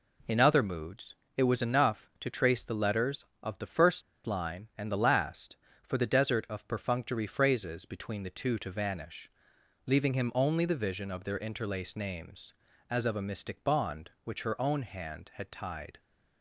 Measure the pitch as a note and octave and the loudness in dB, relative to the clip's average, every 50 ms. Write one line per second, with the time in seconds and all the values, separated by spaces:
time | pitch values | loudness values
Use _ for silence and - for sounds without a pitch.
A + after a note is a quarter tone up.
0 | _ _ _ _ - - A2 A2+ B2 D3+ D3+ C#3+ A2+ F#2+ F2+ D#2+ D#2 E2 G2 - | _ _ _ _ -6 -2 4 6 6 8 8 6 2 2 -2 -4 -6 -8 -10 -10
1 | - - - _ _ _ _ - C3 B2 B2+ A#2+ B2 A#2 B2 C#3 C#3+ A#2 G#2+ - | -12 -14 -14 _ _ _ _ 2 4 4 4 2 2 2 4 4 4 4 2 -2
2 | - _ _ _ - B2 - - C3 B2+ B2+ A#2 - - A#2 G#2+ G#2 G2+ G#2 A2 | -12 _ _ _ -8 -8 -2 2 4 4 4 2 -2 -4 -2 0 2 2 2 2
3 | A#2 C3+ C#3 - - _ _ _ - A2 G#2+ _ - - - - E3 F3+ - - | 0 0 -4 -8 -12 _ _ _ -8 -8 -6 _ -10 -4 4 6 6 6 6 2
4 | - _ _ _ - A#2+ G#2 F#2 E2+ E2 F2 F#2 A2+ - _ - G#2+ A2 G#2 G2 | -6 _ _ _ -4 -2 -2 -2 -2 -4 -6 -8 -12 -14 _ -8 -4 -2 0 2
5 | A2 C3 C#3+ G#2+ D#2+ B1+ - - - - - _ _ _ - _ _ _ - A#2+ | 4 4 4 4 2 0 -6 -8 -10 -10 -12 _ _ _ -20 _ _ _ 0 0
6 | B2 A2+ - C3 C#3 - C3 A2+ - - A2 G#2 - _ A#2 G#2+ - - B2 B2+ | 2 4 4 2 4 4 0 -2 -2 -4 -10 -10 -6 _ -6 -4 0 0 0 0
7 | A#2+ - B2+ A2+ G#2+ G2 - - C#3 C#3 C3+ A2+ G2 E2+ D#2+ E2 - _ - - | 0 -4 -2 -2 -2 -4 0 2 4 4 4 2 0 -6 -6 -8 -8 _ -10 -10
8 | - - A2 G2+ F#2+ F#2 - - - C3 A#2+ G#2 - F#2+ F#2 G#2 G#2 G2+ F#2+ E2 | -8 -8 -6 -6 -6 -8 -8 -4 -2 -2 -2 -2 -4 -6 -4 -4 -4 -4 -4 -6
9 | D2+ E2 - - - - _ _ _ _ _ _ _ _ _ _ _ - C3+ C#3 | -8 -12 -14 -18 -18 -20 _ _ _ _ _ _ _ _ _ _ _ 2 2 2
10 | C3+ C#3 B2+ C3 B2 A#2+ - B2+ C3+ D3+ D#3+ E3 E3+ E3+ E3+ C3 G#2+ F#2+ F#2 G2 | 4 2 0 2 0 2 2 2 2 4 2 0 0 0 0 -2 -2 -2 -2 -4
11 | G2+ G2 F#2 F#2 G2+ G2+ G2+ - - A2 G#2+ - A#2 G2+ G2 F#2+ F#2 - - G#2 | -6 -6 -6 -4 -4 -4 -4 -2 -4 -6 -4 -4 -4 -2 -2 -2 -4 -4 -4 -4
12 | G#2 G2 F#2 E2+ E2 E2 F2+ - - - _ _ _ _ _ _ _ _ A#2+ B2 | -4 -4 -6 -8 -10 -12 -12 -12 -12 -14 _ _ _ _ _ _ _ _ -2 0
13 | A2+ A#2+ G#2 G#2+ G2 G2+ G2+ - - - G2 _ _ C3+ D3+ D3 A#2 E2+ D2 D#2 | 0 0 0 0 -2 -2 -2 -4 -4 -4 -8 _ _ 2 2 2 0 -2 -4 -8
14 | D#2 - _ _ _ A#2+ A2 - - A2+ G#2+ - B2+ C#3+ D3+ D3 B2 - - F#2+ | -12 -16 _ _ _ -8 -8 -4 -4 -4 -2 0 0 0 0 -2 -4 -8 -8 -8
15 | E2+ D#2+ D#2 E2 F2 - - - G2+ _ - - G#2+ F#2 E2+ D#2 D2+ - - - | -8 -8 -8 -10 -12 -16 -10 -10 -10 _ -8 -8 -8 -6 -6 -8 -10 -12 -14 -20
16 | _ _ _ _ _ _ _ _ | _ _ _ _ _ _ _ _